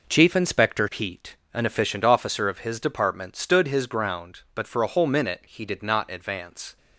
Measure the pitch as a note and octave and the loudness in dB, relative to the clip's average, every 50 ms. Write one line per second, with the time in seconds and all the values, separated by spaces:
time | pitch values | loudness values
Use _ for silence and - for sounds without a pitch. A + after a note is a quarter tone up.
0 | _ - - D3+ D#3+ E3 - F#3 F3+ - - - A2+ - - - G#2+ G2+ - - | _ 0 4 6 6 6 6 2 0 2 4 4 2 4 2 -2 -2 -2 -2 -6
1 | A2+ F#2 - - - - - _ _ _ - A#2 A#2 A2+ - - G#2+ - - G2+ | -8 -8 -8 -14 -18 -20 -20 _ _ _ -6 -2 -2 -2 0 0 -2 -2 -2 2
2 | F#2+ A2+ B2 G2 - G#2+ - - G#2+ G2 F#2+ - - A#2 A#2 A2+ - D3+ - - | 4 6 4 4 4 -4 -4 -2 -2 -2 -2 -4 -6 -6 -6 -4 -4 -6 -2 0
3 | G#2+ F#2+ F2+ F#2 F#2 F#2 - - - - F3+ F#3 F3+ C#3 C#3 C#3 B2+ A#2+ - A2+ | 0 0 0 -4 -12 -12 -10 -10 0 2 4 4 4 2 0 -2 -2 0 -2 -2
4 | G#2+ G2 F2+ F2 E2+ F2+ - - - _ _ - - - - B2 A2+ G#2 - F3+ | -2 -2 -4 -6 -8 -14 -20 -20 -20 _ _ -10 -10 -4 0 0 0 2 2 2
5 | E3+ C#3+ C3 D3+ C3+ F#2+ F2+ - - _ - - A2 G2 G2+ F2+ - G#2 A2 G#2+ | 2 2 2 0 0 -2 -4 -8 -10 _ -12 -12 -6 -6 -6 -6 -2 0 0 0
6 | - - F#2+ F2+ - - G2 F#2 F2 F2 _ - - - - _ _ _ _ | 0 -4 -10 -10 -6 -8 -8 -8 -8 -14 _ -14 -14 -14 -16 _ _ _ _